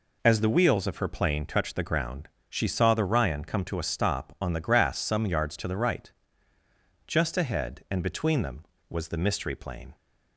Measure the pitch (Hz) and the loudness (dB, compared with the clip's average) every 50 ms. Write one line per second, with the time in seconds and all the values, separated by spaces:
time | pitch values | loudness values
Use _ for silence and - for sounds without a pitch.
0 | _ _ _ _ _ 120 113 107 107 110 117 170 185 156 113 95 90 98 87 - | _ _ _ _ _ 4 4 6 4 4 4 6 6 6 4 2 0 -2 -2 -2
1 | 101 87 - - 98 82 73 76 71 - - 104 - - - - 87 - 82 73 | -4 -4 0 0 0 2 2 0 -2 0 0 -2 -2 0 -4 -4 -4 0 -2 -2
2 | 64 58 65 67 69 - _ _ _ _ - - 113 107 - - 117 113 113 110 | -2 -4 -6 -10 -12 -16 _ _ _ _ -6 -4 -2 -2 2 4 4 4 6 4
3 | 104 90 107 120 117 90 73 73 76 - - 101 90 - 104 87 80 - - - | 2 2 2 2 2 2 0 -2 -4 -4 -4 -4 -2 -2 -4 -4 -2 -4 -2 0
4 | 117 92 73 65 - - - _ 98 90 85 82 78 - 117 120 90 67 - - | 0 0 0 0 -4 -10 -6 _ -2 0 0 -2 0 2 2 4 4 2 0 -4
5 | - - 110 110 113 98 87 78 78 76 - - - 87 92 101 117 117 90 - | -4 -2 -2 0 0 0 0 0 0 -2 -4 -8 -6 -4 -2 -2 -2 -2 -2 -6
6 | - - _ _ _ _ _ _ _ _ _ _ _ _ _ _ _ _ _ _ | -10 -18 _ _ _ _ _ _ _ _ _ _ _ _ _ _ _ _ _ _
7 | _ - - 160 165 - - 185 160 117 107 76 64 62 65 - - _ 98 92 | _ -2 0 0 0 2 0 -2 -2 0 0 -2 -2 -4 -8 -12 -8 _ -4 -2
8 | 85 90 - - - 160 160 135 90 67 64 76 - _ _ _ _ _ - 82 | -2 -2 -4 0 0 0 2 2 0 -2 -6 -10 -16 _ _ _ _ _ -4 -4
9 | 80 - - 80 90 101 98 - - 78 67 - - 69 62 57 58 64 71 _ | -4 -2 -2 0 0 0 0 0 -4 -6 -6 -6 -8 -12 -10 -10 -14 -16 -18 _
10 | _ _ _ _ _ _ _ | _ _ _ _ _ _ _